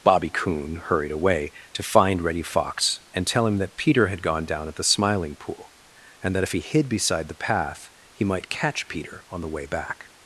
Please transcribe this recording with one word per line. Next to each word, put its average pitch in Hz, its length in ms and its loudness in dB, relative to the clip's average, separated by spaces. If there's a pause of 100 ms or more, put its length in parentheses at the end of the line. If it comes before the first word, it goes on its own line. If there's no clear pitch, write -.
Bobby 90 260 6
Coon 78 480 -4
hurried 78 340 -2
away 78 400 2 (220)
to 104 100 -6
find 95 380 6
Reddy 85 200 0
Fox - 600 -2 (120)
and 92 140 0
tell 117 180 2
him 104 120 2
that 95 200 -4
Peter 131 300 4
had 90 140 -4
gone 80 240 0
down 78 220 -4
at 78 80 -10
the - 80 -6
Smiling 98 520 2
Pool, - 380 -12 (500)
and 95 120 0
that 95 80 2
if - 80 -2
he 95 80 -2
hid 143 300 0
beside 90 380 0
the 80 80 -10
path, 82 560 -4 (200)
he - 120 -2
might 95 260 -2
catch - 380 -4
Peter - 420 -10
on 90 120 -8
the 82 60 -6
way 78 180 -6
back. - 460 -8 (140)